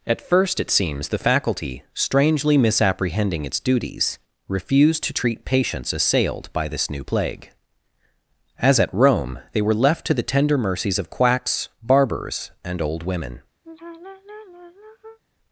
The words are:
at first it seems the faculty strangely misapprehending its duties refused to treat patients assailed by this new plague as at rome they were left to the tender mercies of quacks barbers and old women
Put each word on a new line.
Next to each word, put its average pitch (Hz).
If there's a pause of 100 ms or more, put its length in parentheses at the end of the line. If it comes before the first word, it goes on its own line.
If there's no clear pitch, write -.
at -
first 190
it -
seems 71
the 104
faculty 104 (100)
strangely 147
misapprehending 98
its -
duties 104 (300)
refused 139
to -
treat -
patients 123
assailed 82
by 78
this 76
new 69
plague 80 (1040)
as 127
at 90
rome 92 (120)
they 110
were 107
left 120
to 156
the 123
tender 143
mercies 101
of 90
quacks - (140)
barbers 110 (120)
and 90
old 80
women 78 (2000)